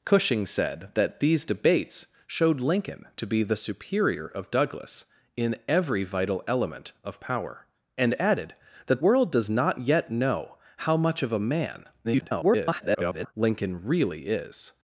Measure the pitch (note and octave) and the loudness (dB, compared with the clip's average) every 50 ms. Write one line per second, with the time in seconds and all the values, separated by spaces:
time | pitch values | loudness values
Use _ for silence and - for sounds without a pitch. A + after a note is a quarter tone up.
0 | _ - G3 F#3+ - - B2 G#2+ G2+ - - - F2 D2 C#2 E2 - - - A2 | _ 4 4 4 6 4 2 0 0 0 0 0 0 0 -2 -8 -12 -2 2 2
1 | G2+ E2+ - - C#3 D3+ E3 D3 - - G#2 - - D#3+ F3+ C3+ E2+ - - - | 2 2 0 0 2 2 2 2 2 -2 -4 2 4 4 4 4 0 -4 -8 -10
2 | - _ _ _ _ - - - E3 E3 D#3 C3 B2 C#3 F3 G#3 G3 - - - | -10 _ _ _ _ -10 -2 0 2 2 2 2 0 0 0 0 -2 -6 -12 -12
3 | - - _ - A2+ G2 A2+ A2 G#2+ G2 A2 - - - G2+ _ - - F#3+ G#3 | -16 -16 _ -10 -4 0 0 0 2 2 0 -2 -2 -6 -6 _ -8 -4 -2 0
4 | G3+ C3+ F2 D#2 D#2+ D#2+ - G2 G2 _ - B2+ D3 - - - - - - - | 0 0 0 -2 -8 -8 -8 -10 -8 _ 0 0 0 0 -4 -12 -10 -10 -10 -10
5 | - _ _ _ _ _ _ - A#2 A#2 A2+ - _ - D3 F3+ F3+ D3+ A#2+ G2 | -12 _ _ _ _ _ _ -2 -2 -2 -2 -4 _ 0 0 2 2 2 0 0
6 | G2 F2+ G2 F#2 F#2 F#2+ G2 F2+ - - B2 B2+ A2 E2 C#2+ B1 - - _ _ | 0 -2 0 -2 0 0 -2 -2 -2 -2 0 0 0 -2 -4 -10 -12 -14 _ _
7 | _ G2+ - - - - B2+ A#2 F2+ C2 - - - _ _ _ _ _ _ - | _ -12 -12 -12 -8 -6 -4 -4 -4 -8 -12 -14 -20 _ _ _ _ _ _ 0
8 | B2+ A#2+ B2 - E3 G#3 G3 A2 D#2+ D#2+ - _ _ - - - - - C3 B2 | 0 2 2 2 0 0 0 0 -4 -10 -14 _ _ -20 -20 -20 -2 -2 0 2
9 | D3 F#3+ A#3+ C4+ B3+ E3+ C3+ A#2+ A2 G2+ G#2+ A#2 C#3 F3 - - B2 B2+ D3+ E3 | 4 4 4 4 2 2 2 0 2 2 0 0 0 0 -2 -2 0 2 2 0
10 | - - A#2+ A#2 B2+ C3+ A2 E2 C#2+ - - _ _ - _ - - D#3+ D#3+ D#3+ | 0 -2 -2 0 0 0 0 -2 -4 -10 -16 _ _ -20 _ -6 -2 0 2 2
11 | D#3+ E3 D#3+ - C#3+ A2+ A2+ G#2 G#2 A2+ C#3+ E3+ C#3+ - G#1+ - - - _ _ | 2 0 0 -2 -2 -2 0 0 0 0 0 -2 -2 -4 -6 -14 -18 -20 _ _
12 | _ - - C3 - - A#2+ F2 - F#3 A#3 A3 E3+ - - - - - G#3 - | _ 0 0 0 0 0 -4 0 2 4 4 4 2 0 -2 -2 0 -2 0 0
13 | F2+ F2 E2 D#2+ F2 - _ A2 A2 A2+ A2 - G2+ F#2+ F2+ F2 F2 A2 D#3+ F3+ | 0 -4 -2 -4 -8 -10 _ 2 2 2 2 2 -2 -4 -4 -4 -2 0 2 2
14 | C#3 F#2 D#2+ D#2 C#2 F2+ A2 F#2 C#2+ - - - - - _ _ _ _ | 2 0 0 -4 -4 -2 -2 -2 -2 -6 -10 -10 -10 -12 _ _ _ _